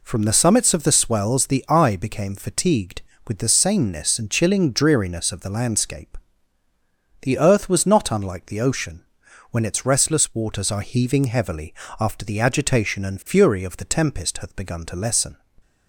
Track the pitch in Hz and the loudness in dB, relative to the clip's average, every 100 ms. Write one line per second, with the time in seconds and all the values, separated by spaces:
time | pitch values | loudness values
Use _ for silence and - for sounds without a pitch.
0 | - 113 107 - 165 240 - 175 160 - | -4 0 2 4 6 4 4 0 2 2
1 | - 110 101 131 - 135 - 156 143 95 | 2 0 0 0 0 -2 2 4 4 2
2 | 110 - 98 95 - - 185 131 90 - | -6 -6 -8 -8 -8 -2 0 0 -2 -12
3 | - _ - 104 113 - 185 208 113 80 | -16 _ -8 -4 0 2 4 2 0 -2
4 | - - 107 - 170 202 165 104 151 135 | -4 -4 -2 0 2 4 2 2 4 4
5 | 92 85 - 90 95 107 123 107 - 76 | 2 -4 -6 -6 -6 -4 -2 -2 -4 -8
6 | 73 - _ _ _ _ _ _ _ _ | -14 -18 _ _ _ _ _ _ _ _
7 | _ _ 135 127 160 202 - 175 185 214 | _ _ -4 4 6 4 2 0 4 4
8 | - 110 98 90 - 104 131 127 - 82 | 4 -4 -4 -8 -8 -2 0 0 -8 -12
9 | _ _ _ - - 117 110 - 127 139 | _ _ _ -20 -6 -2 -2 -2 0 2
10 | - 156 - 113 110 104 98 101 - 123 | 2 0 0 -2 -6 -4 -4 -4 -2 -2
11 | 123 139 135 123 101 78 80 - - - | 2 2 2 0 -2 -6 -10 -16 -18 -4
12 | 110 - 107 104 123 - - 123 104 - | -4 -4 -6 0 0 0 0 0 0 -4
13 | 98 98 - 185 190 98 92 - - - | -6 -8 0 4 4 4 -6 -10 -4 0
14 | 156 98 87 - 98 - 95 85 80 87 | 0 -2 -8 -8 -12 -10 -8 -8 -8 -6
15 | 113 - - 69 _ - _ _ | -2 -2 -2 -10 _ -20 _ _